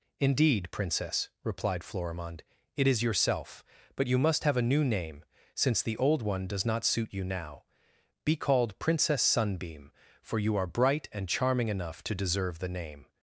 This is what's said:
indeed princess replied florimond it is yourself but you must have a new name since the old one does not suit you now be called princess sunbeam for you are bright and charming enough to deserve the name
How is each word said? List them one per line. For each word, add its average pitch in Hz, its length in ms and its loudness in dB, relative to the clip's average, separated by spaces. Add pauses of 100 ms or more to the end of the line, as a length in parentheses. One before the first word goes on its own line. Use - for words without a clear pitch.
(180)
indeed 135 520 2
princess - 580 -4 (140)
replied 95 400 -2
florimond 85 600 -6 (320)
it 135 120 2
is 117 160 2
yourself 104 600 -2 (320)
but 127 120 0
you 127 100 2
must 151 260 2
have 139 140 2
a 123 40 2
new 135 220 2
name 85 420 -2 (300)
since - 260 2
the 110 160 -2
old 143 240 2
one 95 260 0
does 98 180 -4
not 113 200 0
suit - 280 0
you 95 100 -2
now 85 420 -6 (600)
be 160 100 4
called 123 440 2
princess 151 420 0
sunbeam 85 680 0 (300)
for - 180 -2
you 107 160 2
are 92 120 2
bright 127 460 2
and 98 180 -4
charming 123 400 0
enough 90 340 -4
to 107 120 -2
deserve 90 440 -2
the 90 100 -4
name 78 380 -8 (160)